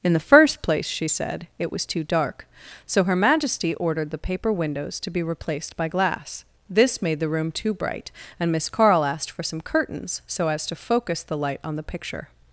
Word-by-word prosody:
In 175 -1 +4
the 165 - +4
first 290 - +8
place 155 -2 0
she 160 - -2
said 160 +2 -2
it 170 - -3
was - - -2
too 165 - -3
dark, 155 -3 -2 0.4
so 195 - +3
Her 185 0 +1
Majesty 240 - +3
ordered 160 -2 -2
the 155 - -5
paper 185 +7 -2
windows 150 -6 -4
to - - -6
be 175 0 -2
replaced 165 -2 -5
by 165 -1 -2
glass. 185 +1 -2 0.2
This 225 +4 +4
made 160 -3 0
the 160 - -1
room 160 +1 -2
too 215 +7 -2
bright, 185 - -6 0.3
and 170 -1 0
Miss 160 -1 -1
Carl 205 -8 +5
asked 140 +1 -3
for 170 - -9
some 160 0 -4
curtains 310 - -2
so 170 -4 -1
as 155 0 -2
to 170 - -4
focus 235 -4 -1
the 155 - -5
light 140 -2 -3
on 155 -1 -5
the 155 - -6
picture. - - -9
165 Hz, 210 wpm, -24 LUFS, 155-190 Hz, 0.4 s, first